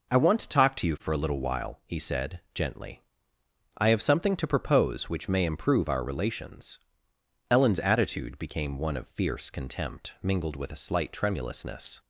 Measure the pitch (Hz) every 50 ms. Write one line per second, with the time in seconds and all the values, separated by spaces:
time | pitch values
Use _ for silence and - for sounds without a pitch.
0 | _ _ 123 127 135 170 220 226 - - - 143 131 135 - - - 82 76 -
1 | - - 78 73 76 73 71 69 65 64 65 62 55 53 55 _ _ _ 87 78
2 | - - 73 65 67 69 92 87 _ _ _ - 82 69 - - - - - _
3 | _ _ _ _ _ _ _ _ _ _ _ _ _ _ _ - 104 110 113 107
4 | - - 147 170 - 202 196 - - - - 127 - - 151 131 90 65 58 -
5 | - - 82 82 - - 95 95 90 82 78 - - 143 143 110 80 76 69 65
6 | 62 65 69 73 92 117 - - - - - - - - - - _ _ _ _
7 | _ _ _ _ _ _ _ _ _ _ 120 127 139 117 98 - - 95 107 120
8 | 104 - - 92 62 60 - - 80 76 - 82 76 71 69 67 76 80 71 67
9 | - _ _ - 98 76 62 - - - - - 67 64 - - 80 65 - -
10 | - - - _ - 95 98 92 78 80 71 69 69 67 71 - - - 92 87
11 | 78 - - - - 104 101 73 62 60 - - - - - - - - - -
12 | _